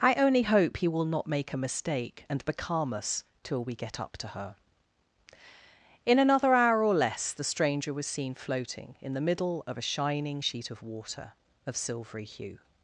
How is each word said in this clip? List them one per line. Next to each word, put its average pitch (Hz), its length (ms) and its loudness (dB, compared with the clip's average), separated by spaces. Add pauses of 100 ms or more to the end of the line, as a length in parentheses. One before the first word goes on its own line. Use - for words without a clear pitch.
I 254 140 4
only 269 260 6
hope 202 360 4
he 180 100 2
will 165 180 2
not 160 220 0
make 143 260 -2
a 139 40 -2
mistake 131 680 -4
and 139 160 -2
becalm 156 500 -2
us - 300 -4 (200)
till 127 200 -2
we 120 120 -4
get - 240 -8
up - 180 -8
to - 120 -10
her." 98 260 -10 (1500)
In 247 120 8
another 269 380 6
hour 233 280 6
or 208 120 4
less 127 380 2
the 147 100 -6
stranger 143 500 0
was 143 140 -6
seen 131 260 -4
floating - 680 -6
in 135 120 -6
the 135 80 -2
middle 170 460 0
of 123 100 -6
a 120 40 -8
shining 147 600 -2
sheet 123 320 -6
of 113 100 -10
water 110 520 -10 (320)
of 131 100 -6
silvery 113 480 -6
hue. 104 360 -12 (240)